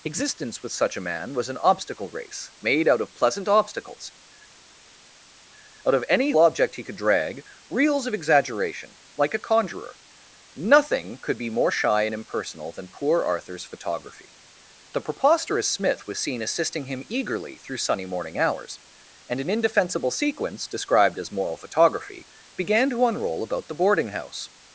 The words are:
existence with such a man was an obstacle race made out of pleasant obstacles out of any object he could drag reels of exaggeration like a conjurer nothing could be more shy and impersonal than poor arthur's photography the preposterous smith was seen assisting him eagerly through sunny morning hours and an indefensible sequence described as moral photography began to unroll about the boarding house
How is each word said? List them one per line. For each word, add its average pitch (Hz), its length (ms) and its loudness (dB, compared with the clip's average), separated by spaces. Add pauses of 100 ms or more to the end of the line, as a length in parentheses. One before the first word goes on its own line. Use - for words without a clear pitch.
existence 151 600 -4
with 123 80 -6
such - 260 0
a 101 40 -6
man 90 340 -4
was 120 120 0
an 131 120 -8
obstacle 175 500 0
race - 500 -10
made 143 280 2
out 123 140 6
of - 120 -4
pleasant 147 340 0
obstacles - 640 0 (1700)
out 131 80 4
of 127 160 2
any 262 280 2
object 147 400 4
he 120 60 -10
could 104 140 -10
drag 101 460 2 (280)
reels 277 360 2
of 226 60 -2
exaggeration 135 840 0 (200)
like 143 160 0
a 220 60 -4
conjurer 185 580 -2 (580)
nothing 131 640 2
could 120 200 -4
be 117 100 -4
more 123 220 2
shy 107 320 2
and 110 100 0
impersonal 98 580 -8
than 95 180 -12
poor 151 360 0
arthur's 87 400 -4
photography - 720 -8 (560)
the 139 80 -2
preposterous 175 680 2
smith 151 400 -2
was 101 100 -6
seen 123 240 -4
assisting 143 440 -4
him 135 220 -6
eagerly 117 480 -4
through - 200 -10
sunny 101 300 -2
morning 90 340 -6
hours 123 400 0 (480)
and 123 120 -2
an 135 80 -4
indefensible 185 600 0
sequence 104 560 -4
described 104 500 4
as 90 140 -8
moral 95 260 -2
photography - 680 0 (300)
began 208 340 2
to 247 160 2
unroll 104 380 -2
about 95 240 -4
the 151 100 -8
boarding 175 300 4
house - 420 -8 (240)